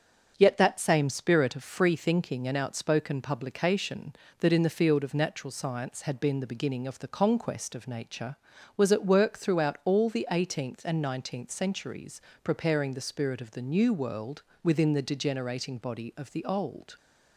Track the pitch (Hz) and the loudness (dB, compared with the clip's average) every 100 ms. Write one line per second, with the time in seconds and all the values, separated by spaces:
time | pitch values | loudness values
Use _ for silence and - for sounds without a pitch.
0 | _ _ _ _ 196 - 196 - - 160 | _ _ _ _ 6 8 4 4 2 4
1 | 143 - - 170 127 139 - - 180 165 | 4 0 4 4 4 -2 -14 0 2 2
2 | - 175 - 127 127 139 135 - - 156 | 2 0 0 -6 -2 -2 -4 -4 0 0
3 | - 143 135 131 131 - 170 196 - - | 0 -6 -4 -6 -6 -2 0 0 -4 -8
4 | - - - _ 170 165 165 - 165 147 | -12 -16 -20 _ 4 4 2 2 2 2
5 | 135 147 156 - 139 - 139 120 127 - | 0 -2 -2 -4 -12 -8 -6 -6 -8 -8
6 | - 131 147 139 123 120 147 127 131 - | -6 -2 0 0 -4 -4 -4 -2 -6 -10
7 | - - 208 233 - 127 - 123 131 117 | -14 0 2 2 -2 -8 -10 -10 -8 -10
8 | - - 117 143 _ - - - 196 208 | -10 -10 -10 -10 _ -20 -10 2 4 4
9 | 190 190 214 - - 175 147 - - 196 | 6 4 4 0 0 2 2 0 0 2
10 | 226 226 - 175 175 - 131 - - 160 | 2 -2 -2 -2 -2 -4 -6 -8 -4 -2
11 | 143 131 - 127 120 - 190 190 135 107 | -2 -4 -8 -10 -10 -6 -4 -4 -10 -12
12 | - - - - - 151 165 151 139 127 | -14 -18 -20 -10 -4 0 2 2 0 -6
13 | - - 139 131 117 127 127 170 240 185 | -8 -4 -4 -4 -10 -10 -2 2 2 0
14 | 127 107 110 147 _ _ 175 151 156 147 | -4 -6 -8 -12 _ _ 0 4 4 2
15 | 131 139 147 131 123 127 - 123 127 113 | 0 -2 -2 -2 -4 -6 -8 -8 -8 -8
16 | 113 - 135 143 190 196 165 - - - | -10 -12 -10 -8 -4 -4 -4 -10 -18 -20
17 | _ _ _ | _ _ _